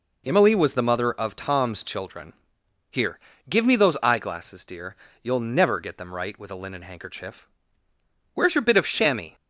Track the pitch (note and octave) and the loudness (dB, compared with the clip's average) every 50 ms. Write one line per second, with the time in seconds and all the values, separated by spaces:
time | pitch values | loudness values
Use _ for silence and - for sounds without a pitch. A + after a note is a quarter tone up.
0 | _ _ _ _ _ C3 D#3+ G3+ G3+ G#3+ A3 G3 D#3+ C3 - B2+ A#2+ A#2+ A#2+ A#2 | _ _ _ _ _ 0 4 6 6 6 6 4 2 2 2 0 2 2 2 2
1 | A#2+ A#2+ A2+ - A2 A2 - - - - C#3+ C#3 B2+ A#2+ G#2+ - - - - G#2 | 0 -2 -2 -2 -6 -6 -6 -8 -4 0 0 0 0 0 -4 -6 -8 -8 -6 -6
2 | F#2+ F2+ - F2 D2+ D2+ _ _ _ _ _ _ _ _ _ _ _ _ - C3 | -8 -8 -12 -16 -16 -16 _ _ _ _ _ _ _ _ _ _ _ _ -4 -2
3 | A2+ F2+ - _ _ - _ _ _ C3 C#3+ A3 A3+ B3 C4 A3 G#3 F3+ D3+ - | -2 -2 -4 _ _ -20 _ _ _ 0 0 2 4 4 4 6 4 4 4 2
4 | - A#2+ A#2+ A2 - G2+ E2+ F2 - - - F2+ - - F#2 E2+ F2 F#2+ G2+ _ | 2 2 2 2 0 -6 -8 -8 -12 -14 -16 -16 -14 -14 -12 -12 -12 -14 -14 _
5 | - - _ _ _ A#2 B2+ B2+ A#2 A2+ A#2+ D#3 F#3 B2+ G#2+ F2 D#2 F#2 - - | -20 -20 _ _ _ -2 -2 -2 -2 -2 2 2 2 2 2 -4 -4 -10 -10 -10
6 | F2+ F2+ F2+ F2+ F2+ G2 G#2 _ G#2 F#2+ G2 F#2 F#2+ F#2+ F#2+ F2 F2 F#2 F#2 E2+ | -12 -10 -8 -6 -6 -8 -8 _ -12 -12 -10 -10 -10 -10 -10 -12 -14 -14 -16 -14
7 | - F#2 - - F2+ G2 - - _ _ _ _ _ _ _ _ _ _ _ _ | -14 -14 -14 -12 -12 -14 -14 -16 _ _ _ _ _ _ _ _ _ _ _ _
8 | _ _ _ _ _ _ _ - - F4+ - D4 A3 A#3+ A3+ G3 D#3 - - - | _ _ _ _ _ _ _ 0 0 2 2 2 2 4 4 4 4 2 0 2
9 | A3 D#3 C3 G#2+ E2+ D#2 _ _ _ | 2 2 2 0 -6 -10 _ _ _